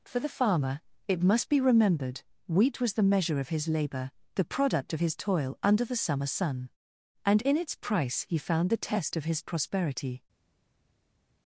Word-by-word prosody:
For 245 - -3
the 295 - -3
farmer, 160 - 0 0.3
it 185 -3 0
must 205 +6 +4
be 290 -2 +3
remembered, 195 - +3 0.2
wheat 215 +11 +2
was 240 -4 +1
the 215 - +1
measure 190 -7 +3
of 135 - -4
his 160 +1 -2
labor, 140 -4 -2 0.2
the 190 - +2
product 255 - -1
of 160 - -3
his 165 -1 0
toil 155 -10 -2
under 210 +4 +4
the 250 +1 -3
summer 140 -9 0
sun; 135 -4 -2 0.6
and 210 +2 +5
in 280 +2 +3
its 330 0 -2
price 150 -12 -1
he 165 - -1
found 165 +4 0
the 230 - 0
test 210 -5 -2
of 155 - -3
his 160 -1 -1
prosperity. 145 -7 -3
175 Hz, 175 wpm, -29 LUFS, 145-215 Hz, 0.6 s, and